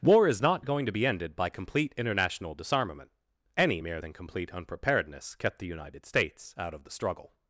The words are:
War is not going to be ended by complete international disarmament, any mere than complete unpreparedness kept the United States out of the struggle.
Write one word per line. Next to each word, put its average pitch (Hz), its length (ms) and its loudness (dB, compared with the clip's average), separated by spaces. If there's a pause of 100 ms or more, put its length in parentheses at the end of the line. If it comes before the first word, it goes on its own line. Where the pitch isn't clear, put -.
War 202 240 10
is 127 140 2
not 165 240 2
going 143 220 0
to 110 40 0
be 104 140 0
ended 85 300 -2
by 87 140 0
complete 139 460 -2
international 95 600 -2
disarmament, 85 560 -2 (440)
any 120 280 2
mere 82 200 -6
than 78 140 -10
complete 87 380 -8
unpreparedness 87 840 -4
kept - 220 -2
the - 80 -10
United 78 400 -12
States - 520 -4
out 85 160 -6
of 76 100 -16
the - 60 -20
struggle. - 460 -6 (140)